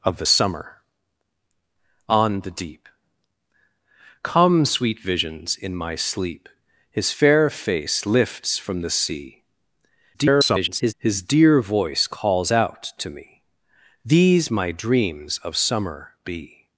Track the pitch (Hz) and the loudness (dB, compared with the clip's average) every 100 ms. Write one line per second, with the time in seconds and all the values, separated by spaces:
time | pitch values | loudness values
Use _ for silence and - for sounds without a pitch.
0 | - 85 82 - 101 80 - - _ _ | -2 -2 -2 0 0 -2 -12 -20 _ _
1 | _ _ _ _ _ _ _ _ _ _ | _ _ _ _ _ _ _ _ _ _
2 | - 110 110 98 90 - 87 73 - _ | 0 2 2 0 -6 -10 -12 -12 -20 _
3 | _ _ _ _ _ _ _ _ _ _ | _ _ _ _ _ _ _ _ _ _
4 | - _ - 170 180 175 143 - 123 107 | -20 _ 0 4 6 4 2 0 -2 -2
5 | 95 90 82 80 82 - 98 90 82 80 | -4 -2 -4 -8 -10 -8 -6 -6 -6 -6
6 | - - 92 - - _ _ _ _ - | -6 -4 -6 -6 -18 _ _ _ _ -4
7 | - - 147 151 151 - - 85 73 - | -4 2 4 6 2 -2 -4 -4 -4 -6
8 | 101 120 110 - - - - 92 85 - | 0 2 2 -4 -8 -8 -6 -6 -4 -4
9 | - 76 67 _ _ _ _ _ _ _ | -4 -6 -10 _ _ _ _ _ _ _
10 | _ _ 139 143 - 95 90 - 117 - | _ _ 2 4 4 0 -2 -2 -4 -2
11 | 113 95 90 147 160 147 101 104 85 - | -4 -4 0 4 6 6 2 -2 -2 -4
12 | - - 107 92 87 117 98 - - - | -6 -2 0 0 2 0 0 -4 -18 -12
13 | 87 71 - _ _ _ _ _ _ _ | -12 -12 -18 _ _ _ _ _ _ _
14 | 110 160 185 180 156 110 90 82 110 127 | 2 4 6 4 2 -2 -2 -6 0 2
15 | 98 73 73 - 87 78 - 110 95 71 | 0 -4 -10 -8 -6 -4 -2 -2 -4 -10
16 | - _ - 85 71 _ _ | -18 _ -10 -10 -12 _ _